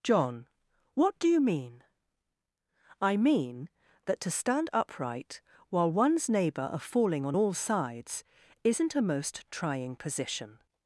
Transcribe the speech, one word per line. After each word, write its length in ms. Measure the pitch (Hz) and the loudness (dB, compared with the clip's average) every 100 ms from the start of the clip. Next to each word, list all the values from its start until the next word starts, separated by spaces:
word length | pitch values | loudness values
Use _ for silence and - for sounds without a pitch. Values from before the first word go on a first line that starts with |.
"John, 440 | - 214 127 120 117 _ _ _ _ | 4 2 2 -4 -14 _ _ _ _
what 240 | - 370 - | 0 0 2
do 80 | 339 | 2
you 120 | 339 | 4
mean?" 440 | 262 156 123 120 _ _ _ _ _ _ _ _ _ _ _ - | 4 0 -4 -16 _ _ _ _ _ _ _ _ _ _ _ -2
"I 160 | 196 202 | 0 4
mean, 520 | 254 262 123 123 151 _ _ _ | 4 4 0 -8 -12 _ _ _
that 140 | - 190 | -6 -4
to 100 | 180 | -4
stand 380 | - - 277 320 | -2 0 0 0
upright 680 | 226 - - 127 120 - - _ - _ | -2 -2 -6 -6 -6 -10 -18 _ -20 _
while 220 | 180 170 | 0 2
one's 380 | 170 269 320 - | 4 4 2 2
neighbour 400 | 214 170 156 165 | 2 2 -2 -6
are 80 | - | -6
falling 460 | - 247 214 151 | -2 0 0 0
on 120 | 139 | 0
all 180 | 165 214 | 0 0
sides 720 | 175 - 208 131 117 - - _ _ _ _ | -2 -2 -2 -2 -8 -12 -14 _ _ _ _
isn't 320 | 226 226 330 | 0 2 0
a 60 | 285 | 2
most 420 | 202 139 143 - - | 2 0 -2 -10 -14
trying 440 | - 160 135 127 | -6 -4 -4 -6
position. 640 | 123 151 139 131 - 110 110 _ _ | -8 -8 -6 -6 -6 -10 -18 _ _